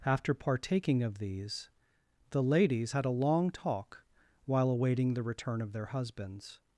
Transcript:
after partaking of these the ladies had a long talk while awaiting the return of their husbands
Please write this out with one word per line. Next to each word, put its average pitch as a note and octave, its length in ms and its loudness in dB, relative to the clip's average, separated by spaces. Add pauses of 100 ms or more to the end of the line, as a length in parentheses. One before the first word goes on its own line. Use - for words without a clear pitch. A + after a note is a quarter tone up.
after C3+ 280 0
partaking C3+ 680 0
of G#2 160 -4
these G2 500 -8 (640)
the C#3 100 2
ladies C3 520 4
had C#3 140 -2
a B2+ 60 0
long D3+ 400 2
talk - 540 -6 (400)
while C3 240 2
awaiting B2+ 440 2
the A#2+ 100 -2
return A2+ 380 -4
of G#2 120 -6
their G#2+ 140 -6
husbands G#2+ 720 -8 (160)